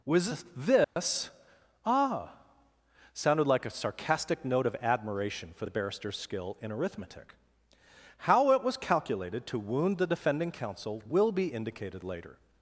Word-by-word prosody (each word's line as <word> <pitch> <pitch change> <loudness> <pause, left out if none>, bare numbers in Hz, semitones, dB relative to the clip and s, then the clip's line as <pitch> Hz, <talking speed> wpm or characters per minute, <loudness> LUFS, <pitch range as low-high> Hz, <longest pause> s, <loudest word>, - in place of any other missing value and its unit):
was 175 - +2
This" - - +3 0.6
Ah!" 270 +4 +1 0.8
sounded 150 0 +3
like 130 -2 +4
a - - -4
sarcastic 155 +4 -1
note 130 0 +2
of 120 - 0
admiration 105 -6 -1
for 110 - -7
the 105 - -5
barrister's 100 0 -4
skill 95 -2 -7
in 110 -1 -7
arithmetic. 105 - -7 0.9
How 265 +2 +7
it 265 - +6
was 255 +1 -1
calculated 115 - -1
to 125 - -3
wound 140 - 0
the 185 - +3
defending 170 -1 0
counsel 105 0 -7
will 200 - +4
be 190 -1 0
indicated 110 - -8
later. 90 -2 -10
125 Hz, 140 wpm, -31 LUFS, 105-175 Hz, 0.9 s, How